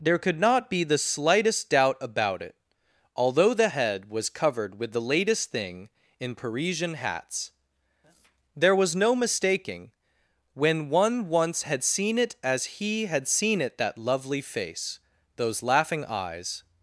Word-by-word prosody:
There 170 +2 +4
could 175 -2 -1
not 245 +4 +4
be 180 -7 0
the 150 -2 +2
slightest 205 +11 +2
doubt 135 0 +5
about 125 -4 -2
it. - - -13 0.6
Although 130 - +4
the 225 -2 +3
head 100 - -2
was 110 0 -3
covered 110 -10 -2
with 115 -2 -7
the 115 0 -3
latest 195 - +1
thing 95 0 -7 0.3
in 125 -2 -7
Parisian 165 +8 -3
hats, - - -5 1.0
there 185 +6 +5
was 190 -3 +2
no 225 +6 +3
mistaking, 190 - 0 0.6
when 155 +1 +1
one 210 - +2
once 165 0 +1
had 140 -3 -3
seen 210 - +2
it 240 -1 0
as 130 +5 -2
he 215 +1 -2
had 135 -8 -2
seen 210 +4 +3
it - - -4
that - - -2
lovely 135 +4 -2
face, - - -7 0.3
those 115 -2 -3
laughing 155 +5 +2
eyes. 85 -2 -7
155 Hz, 150 wpm, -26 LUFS, 125-195 Hz, 1.0 s, doubt